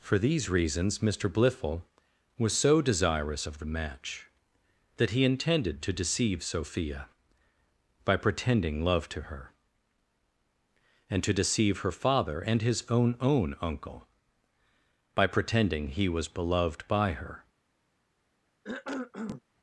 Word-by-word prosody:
For 105 - +2
these 130 - +1
reasons 90 +3 0
Mister 105 -1 0
Blifil 110 -9 +1 0.5
was 110 -1 +2
so 150 +5 +6
desirous 80 - 0
of 75 0 -10
the - - -10
match 75 -4 -7 0.6
that 120 -3 +2
he 130 +3 +4
intended 130 - +1
to 95 - -2
deceive 90 +3 0
Sophia, 70 -5 -5 1.0
by - - +5
pretending 85 -11 0
love 90 -2 +1
to - - -8
her; - - -14 1.6
and - - 0
to - - +2
deceive 100 -4 +2
her 100 - -2
father 130 +7 +1
and 115 +1 0
his 115 0 0
own 120 0 +3
own 125 - +2
uncle, 80 -4 -8 1.1
by - - +5
pretending 90 -11 +1
he 95 +9 0
was 85 -2 -2
beloved 85 -2 -2
by 105 -2 +2
her. 80 - -11
95 Hz, 120 wpm, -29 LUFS, 80-120 Hz, 1.6 s, so